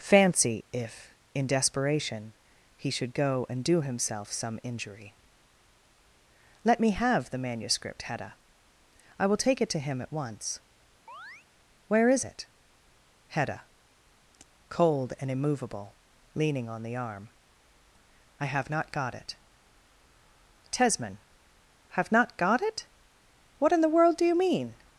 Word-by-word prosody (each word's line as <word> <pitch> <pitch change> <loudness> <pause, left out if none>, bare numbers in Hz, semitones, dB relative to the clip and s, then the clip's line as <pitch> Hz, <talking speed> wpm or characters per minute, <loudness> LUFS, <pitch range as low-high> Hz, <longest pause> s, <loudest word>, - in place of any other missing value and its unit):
Fancy, 175 - +6
if, 120 -2 -8 0.2
in 140 -1 -1
desperation, 135 -4 0 0.4
he 140 - -5
should 125 -1 -3
go 135 -4 0
and 125 +1 -6
do 170 +4 +4
himself 120 -6 -3
some 115 -3 -4
injury! 105 -4 -10 1.5
Let 235 0 +5
me 225 0 +4
have 225 - +1
the 130 - -6
manuscript, 120 -4 -2
Hedda! - - -9 0.9
I 195 - +3
will 210 +1 +3
take 260 +3 +2
it 230 - +1
to 165 - -1
him 140 -3 -5
at 120 - -11
once. 135 -9 -6 1.3
Where 220 +3 +5
is 260 0 +5
it? - - -7 0.8
Hedda. - - -2 1.1
Cold 150 -7 +2
and 135 -1 -5
immovable, 130 -7 -4 0.4
leaning 150 -6 -1
on 115 0 -10
the 115 +2 -8
arm.' 110 -3 -8 1.1
I 145 - -2
have 140 0 -2
not 155 +1 -3
got - - -3
it. - - -11 1.4
Tesman. 125 - +2 0.7
Have 180 +2 -1
not 235 +1 +4
got 175 - +4
it? 435 +2 -3 0.7
What 310 +4 +5
in 345 -2 +5
the 320 0 +4
world 335 0 +7
do 345 - +2
you 345 0 +4
mean. 305 - +1
140 Hz, 130 wpm, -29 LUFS, -, 1.5 s, world